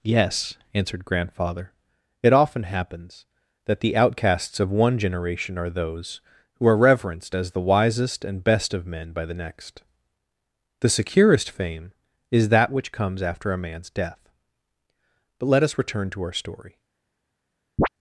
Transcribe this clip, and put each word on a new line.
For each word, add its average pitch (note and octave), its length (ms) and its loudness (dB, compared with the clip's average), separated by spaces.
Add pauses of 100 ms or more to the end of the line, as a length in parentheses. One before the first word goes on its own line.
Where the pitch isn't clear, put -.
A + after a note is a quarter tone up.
"Yes," - 540 0 (160)
answered F2+ 320 -4
Grandfather, F2 680 -4 (500)
"it A#2+ 100 8
often C3+ 300 4
happens, F2 640 -8 (380)
that G#2 160 -2
the A2+ 140 2
outcasts G#2+ 640 2
of F#2+ 120 0
one A#2 260 2
generation F2+ 640 -4
are F2 100 -4
those, E2+ 520 -6 (340)
who B2 100 -2
are A2 120 6
reverenced G#2+ 580 2
as F#2 180 -4
the F#2 100 -4
wisest A2+ 640 2
and F#2+ 220 -8
best A2 280 2
of F2+ 140 -6
men E2 240 -10
by E2 140 -6
the E2+ 100 -8
next. - 480 -14 (960)
The A#2+ 100 0
securest F#3+ 640 2
fame E2+ 420 -10 (380)
is A2+ 180 4
that A2+ 220 4
which C3 220 -6
comes F#2+ 280 -4
after F2+ 300 -4
a F#2 60 -2
man's E2+ 320 -10
death. - 400 -8 (1080)
But B2 100 -4
let C#3 160 4
us - 160 -2
return G2+ 320 -4
to F#2+ 120 -8
our F2+ 100 -6
story. - 460 -12 (1200)